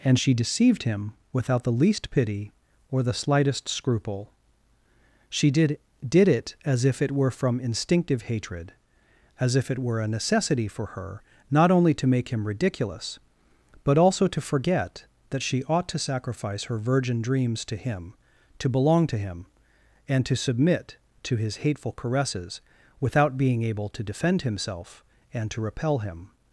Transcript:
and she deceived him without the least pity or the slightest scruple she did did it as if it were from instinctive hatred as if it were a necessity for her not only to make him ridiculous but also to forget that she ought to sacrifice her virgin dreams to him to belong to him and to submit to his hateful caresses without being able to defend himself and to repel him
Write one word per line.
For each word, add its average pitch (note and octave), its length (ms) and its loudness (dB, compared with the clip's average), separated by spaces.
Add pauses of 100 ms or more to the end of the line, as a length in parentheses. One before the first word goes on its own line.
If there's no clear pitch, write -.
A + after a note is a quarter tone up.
and C3 140 6
she B2+ 200 4
deceived G3+ 500 2
him G#2 280 -4 (200)
without B2+ 320 0
the B2 80 2
least D#3+ 380 2
pity G#2 420 -2 (380)
or B2+ 120 0
the A#2+ 100 0
slightest C#3+ 560 0
scruple G#2+ 640 -4 (960)
she - 220 2
did D3+ 260 2 (300)
did F#3+ 220 6
it - 260 0 (100)
as B2+ 200 0
if C3+ 180 2
it C#3 80 0
were C3+ 200 2
from B2 280 -2
instinctive C3 640 -2
hatred F#2+ 500 -8 (680)
as B2+ 160 2
if B2+ 120 0
it C3 100 -4
were A#2+ 200 -2
a A2 80 -2
necessity A#2 600 0
for G#2 180 -8
her F#2+ 340 -12 (300)
not D#3+ 200 6
only F3 240 6
to - 120 0
make B2+ 220 2
him G#2+ 180 -4
ridiculous G#2+ 720 -4 (640)
but C#3+ 160 4
also F#3 300 4
to D#3 120 -4
forget C#3 640 -2 (260)
that C3+ 120 -4
she B2+ 220 -2
ought E3+ 240 0
to D#3+ 100 -6
sacrifice A#2 680 -6
her A2+ 140 -4
virgin B2 420 0
dreams A#2+ 440 -2
to - 100 -8
him F#2+ 400 -8 (440)
to C#3 100 -2
belong D3+ 380 4
to A2 120 -4
him F#2 280 -8 (600)
and C3 180 0
to B2+ 120 0
submit C3+ 600 0 (260)
to B2 140 -2
his G#2+ 200 -4
hateful - 360 -4
caresses A#2+ 680 -4 (400)
without C#3 360 2
being B2+ 260 2
able G#2 260 -4
to - 140 -10
defend E3+ 400 -2
himself G2 640 -6 (280)
and A2 180 -4
to A#2 100 -6
repel C#3+ 380 -2
him F#2 320 -8 (220)